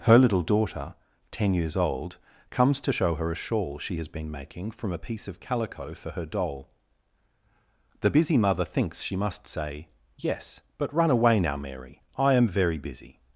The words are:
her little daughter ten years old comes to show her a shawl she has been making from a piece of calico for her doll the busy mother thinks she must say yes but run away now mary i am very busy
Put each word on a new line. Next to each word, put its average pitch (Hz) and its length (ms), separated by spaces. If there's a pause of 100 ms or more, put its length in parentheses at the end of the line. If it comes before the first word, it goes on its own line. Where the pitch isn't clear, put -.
her 113 120
little 107 240
daughter 85 540 (340)
ten 101 240
years 82 240
old 80 400 (320)
comes 135 320
to 135 120
show 87 240
her 82 180
a - 80
shawl 78 380
she - 180
has 80 100
been 78 240
making 76 400
from 101 220
a 85 120
piece 113 220
of 92 140
calico 104 520
for 80 180
her 85 140
doll 78 440 (1300)
the 104 120
busy 151 280
mother 98 260
thinks 92 380
she - 160
must 101 300
say 76 420 (260)
yes - 460 (160)
but 139 160
run 165 160
away 117 300
now 73 180
mary 67 460 (120)
i 135 200
am 123 120
very 90 300
busy 65 440 (140)